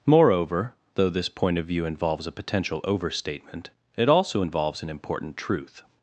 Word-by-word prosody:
Moreover, 110 - +6 0.2
though 95 -1 +4
this 90 0 -1
point 90 -2 0
of 85 -1 -3
view 85 -1 -1
involves 80 0 -2
a 85 - -6
potential - - -3
overstatement, 85 -7 -4 0.3
it 115 +4 +3
also 165 - +5
involves 75 -4 -1
an 80 - -8
important 75 -1 -7
truth. - - -5
85 Hz, 160 wpm, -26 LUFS, 80-100 Hz, 0.3 s, Moreover